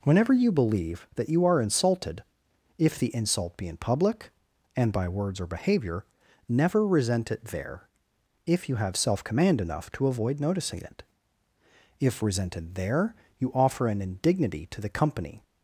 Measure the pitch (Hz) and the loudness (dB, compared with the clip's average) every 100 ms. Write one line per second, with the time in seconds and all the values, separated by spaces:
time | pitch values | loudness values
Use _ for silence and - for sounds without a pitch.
0 | 143 175 226 262 240 160 117 107 82 85 | 6 4 6 4 4 4 2 2 -2 -6
1 | - - 113 165 180 165 107 - 185 185 | -10 -6 0 2 4 4 2 2 2 0
2 | - 87 - _ _ _ _ - 160 - | -4 -10 -14 _ _ _ _ 0 0 2
3 | 117 123 107 - 87 - 87 80 - 131 | -2 -2 -2 -2 -4 -8 -10 -6 -2 2
4 | 196 226 - _ _ _ _ - 117 101 | 0 -2 -14 _ _ _ _ -2 0 0
5 | 90 95 101 95 85 87 - 202 98 87 | -2 -2 -4 -4 -8 -4 0 0 0 -6
6 | - _ _ _ - 120 170 214 208 165 | -8 _ _ _ -2 2 2 2 4 2
7 | 117 117 113 113 107 82 69 69 _ _ | 2 0 -2 -8 -6 -8 -8 -14 _ _
8 | _ _ _ _ - 175 - 120 101 90 | _ _ _ _ -2 -2 0 -2 -2 0
9 | - 101 - 113 190 139 85 78 - - | 0 0 -2 2 2 2 -2 -6 -10 -2
10 | 135 123 110 147 147 190 - 90 - - | -2 0 -4 -2 -2 -2 -4 -10 -12 -18
11 | - _ _ _ _ _ _ _ _ _ | -20 _ _ _ _ _ _ _ _ _
12 | 131 - 107 95 92 - 82 95 92 143 | 0 2 -2 0 -4 -8 -8 -6 -2 0
13 | 220 - _ _ 127 131 131 - 120 101 | -2 -6 _ _ -2 2 2 2 -2 0
14 | 95 92 160 185 120 76 - - 104 - | -4 0 0 2 0 -2 -10 -10 -8 0
15 | 151 - 80 - _ _ | 0 0 -8 -12 _ _